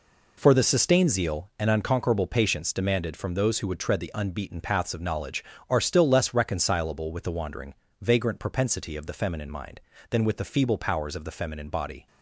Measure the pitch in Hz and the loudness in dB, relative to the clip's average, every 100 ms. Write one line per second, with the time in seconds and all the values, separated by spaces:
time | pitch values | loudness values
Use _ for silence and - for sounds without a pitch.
0 | _ _ _ _ 143 131 120 127 - 180 | _ _ _ _ 6 6 4 0 4 4
1 | 180 95 82 76 90 - 107 107 - 127 | 4 2 0 -2 -6 -2 2 2 2 0
2 | 127 104 92 120 107 76 82 - 98 95 | 2 2 2 2 0 0 -4 -2 0 0
3 | 82 76 95 90 107 113 98 87 - 95 | -2 -6 -6 0 0 0 -4 -4 -2 -2
4 | 87 107 101 92 98 87 - 98 - 80 | -2 -4 -4 -4 -6 -8 -2 -2 -2 -6
5 | 87 78 69 - - - - 123 - 175 | -4 -4 -4 -8 -12 -20 -2 0 4 4
6 | 156 131 - 120 117 92 - 87 80 76 | 6 4 4 0 0 -2 0 0 -2 -4
7 | 80 82 87 85 78 - 67 - _ _ | -6 -4 -4 -4 -6 -8 -12 -16 _ _
8 | 98 120 117 98 - - 131 - - 76 | 2 2 2 -2 -4 -2 -2 -2 -6 -8
9 | 76 - 98 80 71 73 - - _ - | -8 -4 -4 -2 -6 -10 -12 -16 _ -20
10 | - 113 110 104 104 143 127 101 - 85 | -2 2 2 0 -2 0 2 0 0 -2
11 | 76 78 80 - 82 76 73 80 71 67 | -4 -6 -10 -6 -6 -6 -6 -6 -6 -10
12 | _ _ | _ _